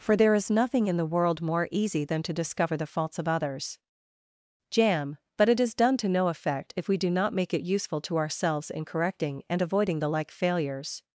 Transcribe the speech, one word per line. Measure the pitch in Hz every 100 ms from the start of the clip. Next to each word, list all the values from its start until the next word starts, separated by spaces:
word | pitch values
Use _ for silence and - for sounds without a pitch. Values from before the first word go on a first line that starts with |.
For | - 214
there | 220
is | 214 -
nothing | 214 247 254 208
in | 175
the |
world | 160 170 175 165
more | 165 170 175
easy | - 208 151
than | 147 160
to | 156
discover | 156 160 - 170
the | 156 156
faults | - 156 -
of | 160
others; | 160 147 135 - - _ _ _ _ _ _ _ _ _
jam | - 226 165 143 147 _ -
but | 262
it | 233
is | 247
done | - 240 269
to | 196
no | 180 185
effect | 160 156 139 -
if | - -
we | 190
do | 185
not | 180 202
make | 185 180
it | 170
useful | 175 196 - 156
to | - 160
ourselves | 156 - 175 151 -
in | 160
correcting | 156 160 170 - 151 139 -
and | 175
avoiding | 170 196 202 160
the | 151
like | 156 156
failures. | - 180 180 143 135 143 - _ _